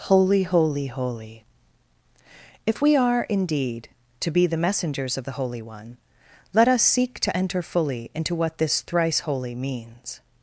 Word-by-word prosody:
Holy, 190 +1 +5
holy, 160 -6 +1
holy: 115 -4 -7 1.2
if 220 +5 -1
we 295 0 +5
are 245 -3 +3
indeed 145 - -3 0.3
to 170 - -1
be 180 +2 +4
the 165 -1 -3
messengers 160 -8 -1
of 135 - -8
the 135 +1 -8
Holy 120 -3 -5
One, 110 +2 -15 0.6
let 230 +4 +6
us 255 -2 +4
seek 250 0 +4
to - - 0
enter 185 0 -1
fully 140 -9 -3
into 160 +2 -3
what 165 -1 -2
this 160 -1 +2
Thrice 165 -2 +1
Holy 130 -6 -5
means. 120 -2 -8
160 Hz, 155 wpm, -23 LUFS, 125-185 Hz, 1.2 s, let